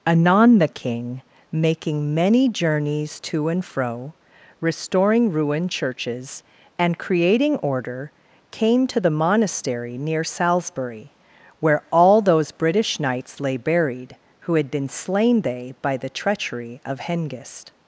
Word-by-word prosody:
Anon 180 +8 +7
the 155 - +4
king, 120 -1 -7 0.3
making 160 -2 -1
many 225 +11 +4
journeys 150 -6 -2
to 160 -1 -3
and 180 +3 -2
fro, 130 -1 -6 0.4
restoring 195 +8 +2
ruined 155 +2 -1
churches 125 -2 -5 0.4
and, 175 -1 +1
creating 220 +12 +2
order, 130 - -5 0.4
came 240 +3 +2
to 240 - -1
the 175 - +2
monastery 155 - -1
near 160 +3 -2
Salisbury, 165 - -3 0.5
where 155 -2 +2
all 185 +6 +7
those 160 -7 +3
British 195 +8 0
knights 130 -2 -4
lay 135 -2 -2
buried 130 -2 -2 0.3
who 170 - -2
had 150 -4 0
been 140 -2 -4
slain 215 - +1
they 125 -4 -6
by 140 -2 -1
the 130 +1 -8
treachery 125 - -4
of 135 0 -7
Hengist. 160 -8 -7
160 Hz, 130 wpm, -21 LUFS, 135-180 Hz, 0.5 s, Anon